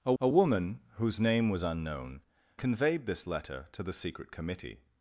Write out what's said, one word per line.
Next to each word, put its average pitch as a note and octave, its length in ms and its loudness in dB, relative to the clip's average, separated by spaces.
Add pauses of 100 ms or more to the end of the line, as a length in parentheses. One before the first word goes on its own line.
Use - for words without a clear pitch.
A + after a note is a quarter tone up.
A B2+ 160 4
a C3 100 4
woman, B2+ 520 4 (140)
whose G#2+ 260 0
name A2+ 300 4
was F#2 120 0
unknown, D2+ 600 -4 (340)
conveyed C3+ 480 0
this G2 220 -4
letter D2 460 -6
to - 100 -8
the F#2 100 -4
Secret - 400 -8
Committee. D#2+ 520 -8 (160)